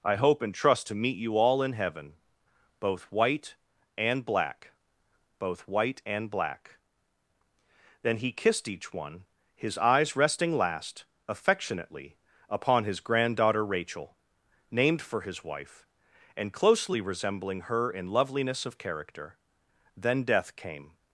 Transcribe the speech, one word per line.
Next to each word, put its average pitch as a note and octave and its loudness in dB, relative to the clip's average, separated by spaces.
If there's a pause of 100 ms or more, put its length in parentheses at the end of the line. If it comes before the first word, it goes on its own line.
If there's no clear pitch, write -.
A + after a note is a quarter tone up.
I G2+ 2
hope C#3+ 6
and G#2 -2
trust - 4
to G#2+ -6
meet A2+ -2
you A2 -2
all B2+ 6
in C3+ 0
Heaven, D#2+ -4 (680)
both F#2+ -2
white A#2+ 0 (420)
and A#2+ 0
black F2 0 (680)
both F2+ -4
white A2 0
and G#2 -4
black." E2 -6 (1200)
Then A2+ 2
he B2 -2
kissed - 2
each F#2+ -10
one, E2 -10 (320)
his A2 -6
eyes C3 4
resting D3+ 2
last, E2+ -4 (240)
affectionately, F#2+ -2 (320)
upon A#2 2
his G2+ -4
granddaughter A2+ 2
Rachel, F2 -6 (520)
named C#3+ 2
for G#2+ -6
his F#2 -10
wife, D2 -12 (500)
and G#2 -6
closely F#3+ 2
resembling F#2+ -4
her A#2+ -2
in F2+ -8
loveliness C3 -2
of A#2+ -10
character; D#2 -10 (580)
then B2 0
death A2+ 2
came. D2+ -14 (220)